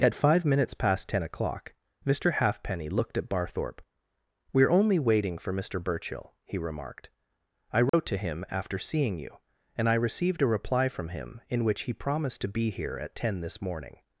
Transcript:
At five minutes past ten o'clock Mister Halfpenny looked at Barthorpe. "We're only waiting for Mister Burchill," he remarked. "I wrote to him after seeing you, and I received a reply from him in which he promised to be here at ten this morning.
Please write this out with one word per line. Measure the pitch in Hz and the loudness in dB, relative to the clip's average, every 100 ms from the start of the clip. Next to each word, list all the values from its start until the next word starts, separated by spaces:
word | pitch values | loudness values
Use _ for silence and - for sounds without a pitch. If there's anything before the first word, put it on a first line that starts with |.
At | 127 | 2
five | - 143 175 | 4 4 4
minutes | 160 139 123 | 4 2 0
past | - 104 95 - | 0 0 0 0
ten | 98 | -2
o'clock | 80 - 101 - - _ _ _ | -2 -4 -4 -4 -12 _ _ _
Mister | 135 143 175 | -2 0 0
Halfpenny | - 113 - - 87 76 | 2 0 0 -6 -4 -2
looked | 98 113 104 | -2 0 -4
at | - | -2
Barthorpe. | 95 87 - 67 - - _ _ _ _ _ _ | -2 -2 -2 -4 -6 -20 _ _ _ _ _ _
"We're | 135 131 | 4 6
only | 180 214 185 | 6 4 4
waiting | 123 110 98 82 | 4 4 2 -4
for | - | -4
Mister | 95 95 92 | -4 -2 -4
Burchill," | 87 82 - 62 - _ | -2 -2 -4 -10 -12 _
he | - 95 | -6 -4
remarked. | 82 78 65 - - _ _ _ _ _ _ | -4 -6 -8 -12 -20 _ _ _ _ _ _
"I | 117 | 2
wrote | 120 165 - | 4 2 2
to | 95 | -2
him | 92 78 95 | -2 -4 -4
after | 95 - 95 | -6 -4 -6
seeing | - 156 127 87 | -2 0 0 -2
you, | 69 - _ _ _ | -8 -14 _ _ _
and | - 113 | -2 2
I | |
received | 117 117 - 180 170 | 2 0 0 -2 2
a | 131 | 2
reply | 110 - 127 131 | 2 0 0 0
from | - 85 | -2 -6
him | 87 60 113 _ | -6 -8 -12 _
in | 120 | 0
which | 117 104 | 2 0
he | - | -4
promised | 113 - 151 151 - | -4 -2 -2 -2 -4
to | 101 | -4
be | 107 113 | -2 -2
here | 95 73 65 | -2 -6 -4
at | 73 | -8
ten | - 117 98 | -4 -2 -2
this | 82 - | -4 -4
morning. | 95 82 67 - _ _ | -4 -4 -8 -16 _ _